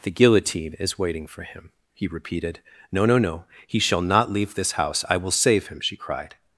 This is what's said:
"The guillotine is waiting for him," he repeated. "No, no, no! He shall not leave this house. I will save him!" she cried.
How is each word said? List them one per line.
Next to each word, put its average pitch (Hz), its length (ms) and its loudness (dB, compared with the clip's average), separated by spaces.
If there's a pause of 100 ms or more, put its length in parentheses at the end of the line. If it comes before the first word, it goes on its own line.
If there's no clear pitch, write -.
"The 101 80 -4
guillotine 90 680 4
is 95 180 -4
waiting 80 300 -4
for - 160 -16
him," 85 280 -18 (220)
he 98 140 -6
repeated. 85 520 -8 (320)
"No, 95 140 2
no, 120 120 4
no! 85 280 -2 (220)
He 113 120 -2
shall 87 220 2
not 98 300 4
leave 104 240 -4
this - 180 -4
house. 78 360 -4
I 90 80 2
will 92 140 -4
save 107 360 2
him!" - 160 -14
she - 160 -8
cried. 71 380 -10 (220)